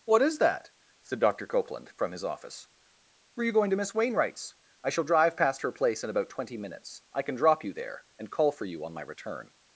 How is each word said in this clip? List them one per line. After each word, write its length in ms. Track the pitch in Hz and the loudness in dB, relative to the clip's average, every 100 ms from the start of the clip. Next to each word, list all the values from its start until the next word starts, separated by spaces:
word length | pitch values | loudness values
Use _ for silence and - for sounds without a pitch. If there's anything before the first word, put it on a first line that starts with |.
"What 200 | - 220 | 4 6
is 160 | 285 302 | 6 4
that?" 320 | 160 82 - _ _ _ | 2 2 -10 _ _ _
said 200 | - 123 | -8 2
Doctor 260 | 107 101 | 2 2
Copeland, 480 | 101 104 - 58 62 | 0 0 0 -8 -12
from 160 | - 92 | -6 -4
his 120 | 90 | -4
office." 460 | 90 73 - - - _ _ _ _ _ _ | -6 -6 -10 -16 -18 _ _ _ _ _ _
Were 80 | - | -4
you 100 | 233 | 2
going 160 | 214 202 | 2 2
to 60 | |
Miss 180 | 190 196 | 0 0
Wainwright's? 600 | 220 247 208 107 - - _ _ _ | 0 0 2 0 -2 -16 _ _ _
I 60 | 131 | -4
shall 140 | 165 | -2
drive 340 | 147 165 165 - | 2 4 4 4
past 240 | 147 135 | 0 2
her 100 | 131 | -6
place 320 | - 127 107 | 0 0 2
in 60 | 110 | -2
about 200 | 101 98 | -2 -2
twenty 280 | - 123 117 | -8 -8 -8
minutes. 460 | 101 - - - _ | -10 -12 -16 -20 _
I 80 | 139 | -6
can 140 | 139 | -4
drop 280 | 127 156 156 | 2 4 4
you 80 | 101 | -2
there, 340 | 82 58 - _ - | -8 -10 -12 _ -14
and 140 | 107 | -8
call 200 | - 151 | 0 0
for 140 | - | 0
you 180 | 98 82 | -8 -6
on 100 | 78 | -8
my 80 | 80 | -10
return. 520 | 71 76 110 71 53 _ _ | -12 -12 -10 -12 -12 _ _